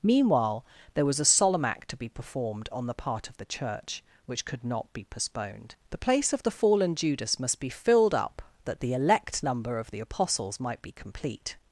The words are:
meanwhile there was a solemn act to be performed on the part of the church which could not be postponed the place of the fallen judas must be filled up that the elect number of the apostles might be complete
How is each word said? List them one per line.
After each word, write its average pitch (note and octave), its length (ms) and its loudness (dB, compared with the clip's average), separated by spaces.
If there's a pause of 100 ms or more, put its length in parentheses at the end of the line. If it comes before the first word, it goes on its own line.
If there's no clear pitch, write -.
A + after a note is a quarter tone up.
meanwhile D#3 600 4 (280)
there D3 120 2
was C#3 140 2
a D3+ 60 0
solemn F#3 400 4
act - 240 -4
to - 60 -8
be A#2 140 -10
performed A2 640 -6
on A#2+ 160 -4
the A#2+ 60 -4
part - 360 -6
of - 80 -18
the G2 80 -10
church - 580 -8 (220)
which B2 200 -6
could A#2+ 200 -8
not A#2+ 280 -4
be G#2 100 -8
postponed G#2+ 720 -8 (140)
the - 80 -8
place C4+ 340 2
of C4+ 100 -2
the A3+ 80 2
fallen G3 460 4
judas C#3+ 420 -2
must B2+ 220 -2
be C3 100 -4
filled A3+ 440 4
up - 280 -4 (220)
that - 160 -6
the B2+ 140 -2
elect D3 500 2
number B2 340 -2
of A2+ 120 -8
the G#2 100 -10
apostles G#2+ 600 -4
might A#2+ 220 -6
be - 100 -14
complete - 640 -10 (160)